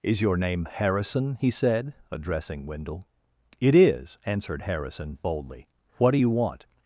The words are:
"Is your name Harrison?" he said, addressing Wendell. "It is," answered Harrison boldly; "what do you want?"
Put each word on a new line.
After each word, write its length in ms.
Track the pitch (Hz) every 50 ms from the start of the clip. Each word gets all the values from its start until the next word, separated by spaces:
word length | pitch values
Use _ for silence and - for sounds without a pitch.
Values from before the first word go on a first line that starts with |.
| -
"Is 160 | 98 113 98
your 160 | 107 104 92
name 320 | 90 92 90 90 87 85
Harrison?" 680 | - - - 107 98 95 101 101 - - 131 131 139 135 -
he 120 | - 127
said, 420 | - - 135 123 113 113 123 147 - - - _
addressing 560 | - 80 73 87 85 78 - - - 71 69
Wendell. 440 | 73 76 76 78 73 76 90 - _ _ _ _ _ _ _ _ _ - _
"It 160 | 123 135 143
is," 420 | 170 190 139 73 62 65 - - _ _
answered 360 | 101 104 101 - - 80 71
Harrison 580 | - 98 90 78 71 67 - - 78 76 73 -
boldly; 440 | - 90 80 76 69 64 64 - - _ _ _ _ _ _
"what 160 | _ 120 127
do 60 | 135
you 120 | 139 123 117
want?" 380 | 113 120 117 92 64 - - _ _ _ _